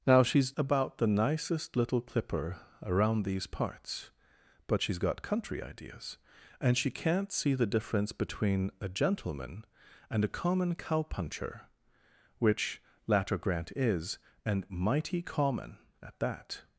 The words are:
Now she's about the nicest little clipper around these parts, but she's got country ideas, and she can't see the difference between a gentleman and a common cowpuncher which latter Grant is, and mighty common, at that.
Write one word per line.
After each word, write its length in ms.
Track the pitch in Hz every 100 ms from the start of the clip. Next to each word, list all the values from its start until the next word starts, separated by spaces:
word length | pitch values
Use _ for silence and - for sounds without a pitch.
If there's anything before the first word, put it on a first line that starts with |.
| -
Now 160 | 127
she's 280 | 123 143 127 -
about 400 | 139 139 131 -
the 100 | 110
nicest 680 | 101 117 156 - 160 - 123
little 260 | 120 123
clipper 580 | - 120 - 78 80 87 - -
around 420 | - 92 107 113
these 220 | 95 95 -
parts, 680 | - 123 - - - - _ _ _ _ _ -
but 140 | 107
she's 160 | - 90
got 240 | 90 -
country 400 | - 220 - 73
ideas, 560 | 67 - - - - - _ - - -
and 160 | 123 123
she 120 | 127
can't 420 | - 160 180 196
see 220 | - 143
the 120 | 135 110
difference 460 | 113 - 104 104
between 600 | - 101 - 104 95 95 _
a 80 | 98
gentleman 760 | 92 151 202 90 71 64 92 - _ - - _
and 140 | 110
a 60 | 104
common 460 | - 175 185 180 170
cowpuncher 880 | - 156 151 - 78 - - - - _ _ _ _ _ _ _
which 420 | 110 107 - - _ _ -
latter 320 | 104 95 92
Grant 340 | 104 85 85 -
is, 420 | 127 90 82 - _ _
and 240 | 107 101 -
mighty 520 | 90 95 139 - 175
common, 560 | 175 - 143 123 - - _ _
at 180 | - -
that. 440 | 123 107 - - -